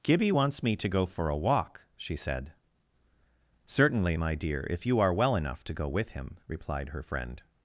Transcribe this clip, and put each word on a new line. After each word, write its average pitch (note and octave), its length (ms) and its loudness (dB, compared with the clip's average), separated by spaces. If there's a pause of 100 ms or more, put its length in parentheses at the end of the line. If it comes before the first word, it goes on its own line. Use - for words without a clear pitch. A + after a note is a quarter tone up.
"Gibbie F#3+ 280 4
wants C#3+ 340 2
me A2+ 140 4
to - 120 -2
go F#2+ 160 2
for E2+ 240 -2
a D2 80 0
walk," F#2+ 440 0 (160)
she - 180 -6
said. C#2 380 -6 (1120)
"Certainly, G2 520 2
my D#2+ 180 -2
dear D2+ 360 -2
if E2+ 160 -4
you A#2+ 140 2
are F#2+ 120 4
well A#2 240 2
enough D2 300 -4
to - 80 -8
go D#2 140 -4
with F2+ 220 -2
him," C#2 280 -10 (100)
replied C#2 420 -6
her D2 120 -8
friend. B1 400 -8 (220)